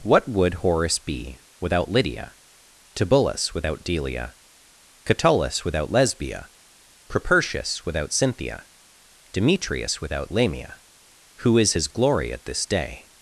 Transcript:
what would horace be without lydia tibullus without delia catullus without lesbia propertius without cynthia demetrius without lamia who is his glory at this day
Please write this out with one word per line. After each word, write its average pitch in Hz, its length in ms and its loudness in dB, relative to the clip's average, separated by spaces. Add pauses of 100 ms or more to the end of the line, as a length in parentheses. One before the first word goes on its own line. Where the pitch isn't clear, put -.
what 147 240 4
would 92 280 2
horace 82 420 0
be 65 400 -8 (220)
without 87 320 0
lydia 113 400 -2 (640)
tibullus 110 580 2
without 78 300 -4
delia 65 500 -4 (720)
catullus 110 580 2
without 78 280 -2
lesbia 80 580 0 (580)
propertius - 760 0
without 78 260 -2
cynthia 71 540 -2 (680)
demetrius 95 680 0
without 73 300 -6
lamia 87 480 -2 (600)
who 117 180 6
is 107 160 4
his 82 160 -2
glory 107 440 0
at - 140 -10
this - 180 -6
day - 460 -4 (120)